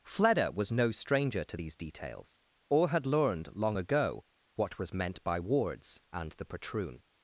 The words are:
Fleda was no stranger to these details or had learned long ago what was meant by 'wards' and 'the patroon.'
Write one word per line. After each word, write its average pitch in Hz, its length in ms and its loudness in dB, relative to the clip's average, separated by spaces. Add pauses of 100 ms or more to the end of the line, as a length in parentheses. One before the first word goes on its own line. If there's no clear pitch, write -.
Fleda 190 480 4
was 101 200 0
no 120 200 4
stranger 135 520 0
to - 140 -6
these 80 220 -6
details 65 640 -10 (300)
or 156 200 6
had 143 160 0
learned 131 480 2
long 107 240 0
ago 95 480 0 (300)
what - 240 -2
was 90 140 -4
meant 92 300 -4
by 87 160 -2
'wards' 90 640 -2 (120)
and 82 200 -6
'the - 120 -10
patroon.' 87 580 -6 (200)